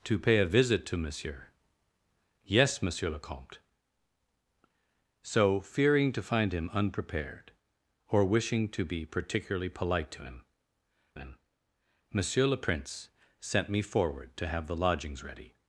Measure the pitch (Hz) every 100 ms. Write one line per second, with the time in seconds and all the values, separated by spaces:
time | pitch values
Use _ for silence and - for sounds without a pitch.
0 | - 107 - 110 92 107 127 98 - 90
1 | 78 - 78 73 - _ _ _ _ _
2 | _ _ _ _ - 101 135 - 92 -
3 | 87 76 - 71 67 - _ _ _ _
4 | _ _ _ _ _ _ _ _ _ _
5 | _ _ - 117 101 98 95 - 143 143
6 | 139 117 95 117 104 87 82 101 101 -
7 | - 82 71 - - _ _ _ _ _
8 | _ 104 98 113 113 117 107 - 85 85
9 | 80 90 - 110 - 95 90 - 90 87
10 | 76 - 67 62 _ _ _ _ _ _
11 | _ 69 69 67 _ _ _ _ _ _
12 | _ 104 87 127 135 127 - 76 - -
13 | - _ _ _ - 101 90 101 104 113
14 | 85 67 64 - 85 82 78 85 90 82
15 | 73 69 69 65 - _